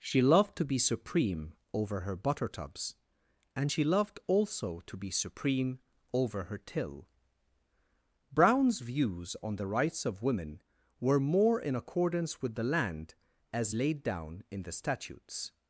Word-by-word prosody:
She 135 - +3
loved 170 +11 +7
to 170 - 0
be 135 -2 0
supreme 100 - +1 0.2
over 105 -2 -1
her 95 +1 -5
butter 140 +11 -1
tubs, - - -7 0.6
and 140 +2 0
she 150 +1 +2
loved 200 +7 +2
also 195 - +1
to - - -11
be 95 0 -8
supreme 130 +6 0 0.3
over 110 -7 0
her - - -7
till. - - -7 1.2
Brown's 235 - +6
views 115 -8 -2
on 105 -2 -4
the 100 -1 -4
rights 130 +11 0
of 100 +1 -4
women 85 - -2 0.4
were 135 +3 +5
more 200 +11 +5
in 140 -3 -2
accordance 170 +5 -1
with 125 -4 -3
the 115 - -3
land 100 - -1 0.4
as 115 -2 -1
laid 140 +6 0
down 85 - -5
in 100 -2 -7
the 85 - -10
statutes. - - -5
125 Hz, 150 wpm, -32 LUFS, 100-155 Hz, 1.2 s, loved